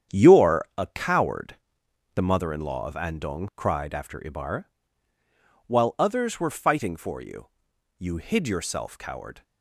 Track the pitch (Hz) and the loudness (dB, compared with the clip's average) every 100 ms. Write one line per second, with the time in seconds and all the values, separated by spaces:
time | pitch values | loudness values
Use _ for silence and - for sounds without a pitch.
0 | _ 95 143 190 87 80 - - 92 - | _ 8 10 10 8 2 -2 -8 -8 -8
1 | - 180 82 50 50 - _ _ _ _ | -2 0 0 -4 -12 -20 _ _ _ _
2 | _ - 92 92 85 76 76 65 57 76 | _ -4 0 0 -2 -6 -6 -6 -8 -8
3 | 85 80 76 76 95 - 101 76 73 76 | -8 -6 -8 -8 -10 -4 -4 -2 -6 -10
4 | - 71 76 73 71 117 - _ _ _ | -10 -14 -12 -10 -8 -8 -10 _ _ _
5 | _ _ _ _ _ _ - 117 117 - | _ _ _ _ _ _ -2 0 2 0
6 | 196 247 240 - 165 - 160 151 101 80 | 0 0 -4 -4 -6 0 0 0 -4 -8
7 | 98 67 57 50 - _ _ _ _ _ | -10 -10 -12 -16 -18 _ _ _ _ _
8 | 90 85 - 220 143 90 - 78 57 - | -6 -6 -2 -2 -2 -6 -6 -8 -10 -14
9 | - 64 53 - _ _ | -14 -14 -14 -20 _ _